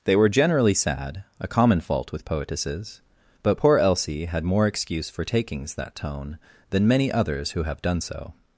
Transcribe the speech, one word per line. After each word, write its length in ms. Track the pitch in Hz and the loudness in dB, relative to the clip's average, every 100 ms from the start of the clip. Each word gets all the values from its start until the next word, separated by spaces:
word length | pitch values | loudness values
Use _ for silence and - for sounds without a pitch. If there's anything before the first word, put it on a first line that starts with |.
They 100 | - | 2
were 140 | 98 110 | 4 4
generally 440 | 117 160 156 113 | 4 2 4 4
sad, 500 | 95 - 67 69 90 - _ | 2 -2 -4 -6 -10 -16 _
a 80 | - | -4
common 340 | - 120 90 | 4 4 4
fault 300 | - 67 - | 0 -4 -4
with 140 | 76 | -10
poetesses; 760 | - 78 71 - 71 78 110 - _ _ _ _ | -4 -4 -4 -6 -6 -6 -10 -18 _ _ _ _
but 160 | - - | 0 2
poor 220 | 151 139 | 4 4
Elsie 480 | 95 90 - 73 85 | 4 2 -2 -6 -4
had 180 | 85 | -2
more 220 | 85 98 107 | 0 2 0
excuse 420 | - - 82 - | -2 -6 -6 -6
for 160 | - | -8
takings 520 | 80 117 - 71 71 | -2 -2 -2 -8 -8
that 220 | - 67 - | -10 -10 -8
tone 420 | 76 71 71 78 _ _ _ | -8 -6 -10 -12 _ _ _
than 180 | 98 107 | 2 4
many 220 | 131 135 | 4 2
others 420 | 117 92 69 73 | 0 0 -2 -4
who 100 | - | -4
have 200 | 78 69 | -4 -4
done 180 | 87 87 | -2 -2
so. 360 | - - - - _ | -4 -10 -12 -18 _